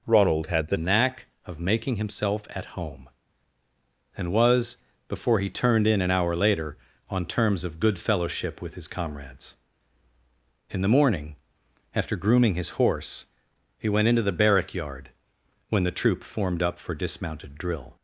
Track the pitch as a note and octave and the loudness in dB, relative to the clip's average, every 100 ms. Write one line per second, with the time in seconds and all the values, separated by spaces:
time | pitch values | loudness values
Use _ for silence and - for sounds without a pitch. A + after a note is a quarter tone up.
0 | - A2+ F#2+ D#2 D#2 E2 D#2+ F2 E2+ G#2 | 4 6 6 2 0 -2 0 -2 2 2
1 | B2+ - - _ - D#2 F2 A2 - G#2 | 2 -4 -20 _ -14 -6 0 0 0 -4
2 | G#2+ - G#2 G#2 - F#2+ - - D#2+ C2 | -4 -2 -2 -2 -4 -8 -8 -6 -8 -8
3 | C2 _ _ _ _ _ _ _ _ _ | -18 _ _ _ _ _ _ _ _ _
4 | _ - F2 G#2 A#2+ B2 A#2 - _ _ | _ -8 -2 2 4 4 0 -10 _ _
5 | _ G2 - A2 G2 - B2 A2+ G#2+ G#2 | _ -4 0 2 0 0 2 4 4 2
6 | F#2 F#2 F2 E2+ G#2 F2+ D#2 - _ _ | 2 2 0 2 2 2 -4 -10 _ _
7 | _ F#2+ F2 - A2+ F#2+ E2+ D#2+ A2 F#2+ | _ -4 -2 0 2 2 -4 0 0 0
8 | - G2 E2+ - E2+ - E2+ - - - | -2 0 0 -4 -6 -6 -10 -10 -8 -6
9 | E2 C#2+ C2+ C2+ - - _ _ _ _ | -6 -6 -12 -14 -16 -16 _ _ _ _
10 | _ _ _ _ _ _ _ F#2+ G2 C3 | _ _ _ _ _ _ _ -2 2 4
11 | C#3+ E2 D2+ C#2+ _ _ _ _ _ A2 | 4 0 -6 -16 _ _ _ _ _ -4
12 | - F#2 G2 B2 A#2 F2 E2+ - A#2+ D#2 | -2 -2 4 4 4 0 -4 0 2 2
13 | - - - _ _ _ _ _ A2 G#2 | -6 -10 -12 _ _ _ _ _ -2 2
14 | G#2+ A#2+ G2+ F2 G#2+ G2 - F#2 D2+ C#2 | 4 2 2 2 4 4 0 -6 -6 -10
15 | C#2 _ _ _ _ _ _ G#2 F2+ - | -16 _ _ _ _ _ _ 0 0 2
16 | A#2 F2+ - - F#2 F2 F2 - - D#2+ | 0 0 -4 -4 -2 0 -2 -2 -8 -4
17 | F2+ - E2+ D2+ C#2 C#2+ F2+ D#2+ A1+ - | -4 -4 -6 -8 -12 -8 -6 -6 -8 -18